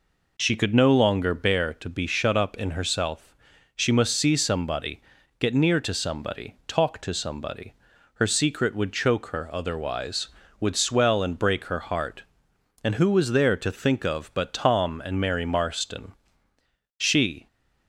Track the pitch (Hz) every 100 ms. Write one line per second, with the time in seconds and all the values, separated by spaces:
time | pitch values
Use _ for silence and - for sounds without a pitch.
0 | _ _ _ - - 113 107 117 131 135
1 | 107 98 90 85 98 92 85 - 87 87
2 | 87 - 117 107 98 - 98 85 90 -
3 | 85 80 _ _ _ _ _ - - 120
4 | 113 - 147 151 - 95 82 73 - -
5 | _ _ _ _ 120 127 160 170 - 92
6 | 90 78 73 - - _ - - 160 -
7 | - 87 - 73 76 - 92 _ _ _
8 | _ _ 110 - 151 - 123 104 101 -
9 | 127 117 - 82 80 82 87 82 73 62
10 | 64 - - - - _ 104 92 - 120
11 | 120 107 92 85 101 95 - 87 - 87
12 | 69 - - _ _ _ _ _ 113 107
13 | 185 196 127 127 139 98 - - 135 127
14 | 90 78 - - 87 - 131 110 87 80
15 | 87 95 95 87 85 87 85 - - -
16 | - _ _ _ _ _ _ _ _ _
17 | - 156 107 71 _ _ _ _